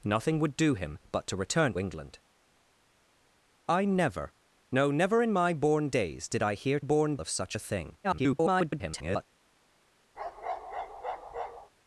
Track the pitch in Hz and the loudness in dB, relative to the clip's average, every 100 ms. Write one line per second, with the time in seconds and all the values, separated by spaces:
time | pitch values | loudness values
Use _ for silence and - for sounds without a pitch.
0 | 107 110 160 160 156 - 160 110 78 78 | 0 0 2 0 0 2 2 2 -4 -10
1 | - 98 - 95 95 170 147 90 95 80 | -4 -4 -4 -4 0 2 2 0 -4 -6
2 | 69 - _ _ _ _ _ _ _ _ | -14 -18 _ _ _ _ _ _ _ _
3 | _ _ _ _ _ _ - 175 202 185 | _ _ _ _ _ _ 0 2 4 4
4 | 156 85 69 _ _ _ _ 131 143 143 | 2 0 -8 _ _ _ _ 2 4 4
5 | 185 226 233 190 175 160 151 151 147 127 | 4 4 4 4 2 2 2 2 2 0
6 | 90 64 - 117 107 104 135 143 135 151 | 0 -4 -4 0 2 0 0 0 2 2
7 | 151 143 80 - 95 107 - 101 78 - | 2 0 -4 -6 -4 -6 -4 -4 -4 -4
8 | 196 165 143 120 165 185 165 147 90 78 | -2 2 2 2 2 2 0 -2 -6 -6
9 | 73 98 - _ _ _ _ _ _ _ | -4 -4 -6 _ _ _ _ _ _ _
10 | _ - - - - - - - - - | _ -14 -12 -10 -8 -8 -8 -10 -10 -10
11 | - - - - - - - _ | -10 -10 -12 -10 -10 -12 -20 _